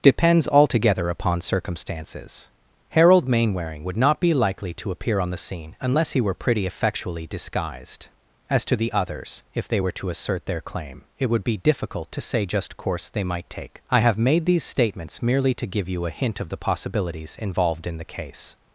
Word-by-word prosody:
"Depends 170 +3 +6
altogether 115 -11 +5
upon 85 0 -1
circumstances. 85 -2 -3 0.4
Harold 170 -2 +7
Mainwaring 90 -10 0
would 90 +2 -5
not 145 +7 +4
be 175 -2 +4
likely 100 - 0
to 100 -4 -5
appear 100 +3 -1
on 90 -1 -1
the 90 - -5
scene 85 0 -3
unless 150 +5 +2
he 130 - +2
were 100 -5 0
pretty 110 +1 0
effectually 85 -2 -2
disguised. - - -4 0.4
As - - +3
to - - +2
the 115 +1 -2
others, 100 -3 -2
if - - -3
they - - +1
were 95 -2 0
to 95 - -5
assert 85 - -1
their - - -3
claim, 70 -4 -10
it 130 - 0
would 115 +1 0
be 115 -3 0
difficult 150 +10 -1
to - - -4
say 100 - +2
just - - -1
course - - -2
they 100 - -3
might 90 -1 -4
take. - - -11
I 125 -3 +5
have 120 -3 +4
made 145 +9 +3
these 175 -2 +3
statements 100 - 0
merely 130 +2 +2
to - - -4
give 95 -1 -3
you 90 -2 -3
a 85 -2 -4
hint 110 -3 -3
of 90 - -8
the - - -6
possibilities 80 -3 -2
involved 90 -5 -1
in 85 -1 -6
the 80 - -8
case. - - -4
100 Hz, 195 wpm, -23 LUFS, 85-125 Hz, 0.4 s, Harold